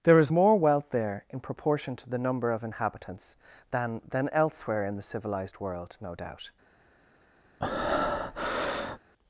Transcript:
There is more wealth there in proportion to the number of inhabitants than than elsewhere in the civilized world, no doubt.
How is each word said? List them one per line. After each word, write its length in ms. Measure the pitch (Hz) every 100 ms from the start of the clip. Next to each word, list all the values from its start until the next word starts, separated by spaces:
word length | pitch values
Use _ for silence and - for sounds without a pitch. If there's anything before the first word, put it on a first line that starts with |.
There 140 | 170 165
is 140 | 143
more 260 | 165 196 214
wealth 360 | 156 147 -
there 340 | 123 107 101 _
in 120 | 131
proportion 560 | - 156 151 147 - 123
to 120 | 117
the 80 | 123
number 340 | 127 127 117
of 120 | 110
inhabitants 720 | 117 - 110 - - 95 - - - - _
than 280 | 123 120 113 -
than 220 | 131 139
elsewhere 540 | 156 156 - - 107 101
in 80 |
the 80 | 101
civilized 580 | - 113 107 98 95 -
world, 380 | 98 87 87 -
no 140 | 92
doubt. 360 | 85 87 65 - _ _ _ _ _ _ _ _ _ _ _ - - 587 605 605 605 - - - - - - - - _ _